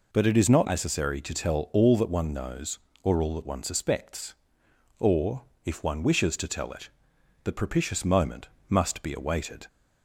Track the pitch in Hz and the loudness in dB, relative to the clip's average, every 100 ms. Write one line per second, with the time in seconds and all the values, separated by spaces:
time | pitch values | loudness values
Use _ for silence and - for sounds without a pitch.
0 | _ 107 107 110 104 139 - 87 - - | _ 2 4 4 6 6 4 -2 -2 -2
1 | 71 69 - 80 87 76 76 104 120 117 | -2 -4 -6 -4 0 0 0 4 6 6
2 | 110 85 80 71 64 64 76 - _ _ | 2 0 -2 -4 -8 -8 -10 -10 _ _
3 | 95 85 78 80 69 69 - 92 - 131 | 0 2 0 -4 -6 -8 -6 -4 -2 -2
4 | - - - - _ _ _ _ _ _ | -4 -14 -14 -18 _ _ _ _ _ _
5 | 107 82 87 127 - _ - - 80 76 | 2 2 0 -6 -12 _ -8 -4 -4 -2
6 | 113 165 90 - 90 - 62 - - _ | 0 2 0 -2 -6 -6 -8 -10 -16 _
7 | _ _ _ _ - - 98 170 - - | _ _ _ _ -8 -4 -2 -2 -2 -4
8 | 90 95 69 58 - _ _ 98 80 - | 2 4 2 -4 -18 _ _ 2 2 -4
9 | 78 67 69 82 - - - _ _ _ | -8 -6 -2 -2 -4 -14 -20 _ _ _